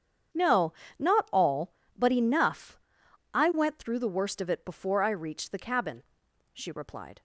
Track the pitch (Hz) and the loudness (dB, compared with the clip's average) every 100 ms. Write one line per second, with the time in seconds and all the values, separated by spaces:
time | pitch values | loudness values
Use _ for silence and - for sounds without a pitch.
0 | _ _ _ 320 349 214 165 - - - | _ _ _ 0 4 4 4 -4 -20 -4
1 | 311 427 - 190 160 139 180 _ _ - | 2 2 2 2 4 2 -6 _ _ 0
2 | 247 247 233 302 - - - - _ _ | 2 2 2 2 0 -2 -18 -20 _ _
3 | _ _ _ 226 320 311 302 302 - 233 | _ _ _ 0 2 2 0 -2 -6 -2
4 | 233 180 202 - 175 170 - - 190 196 | -2 -2 -4 -4 -4 -4 -4 -8 -2 0
5 | 208 196 156 151 - 190 - 247 175 120 | 0 -2 -6 -8 -10 -10 -4 -4 -4 -10
6 | _ _ _ _ _ - - 151 143 120 | _ _ _ _ _ -14 -12 -10 -12 -12
7 | 76 - | -14 -16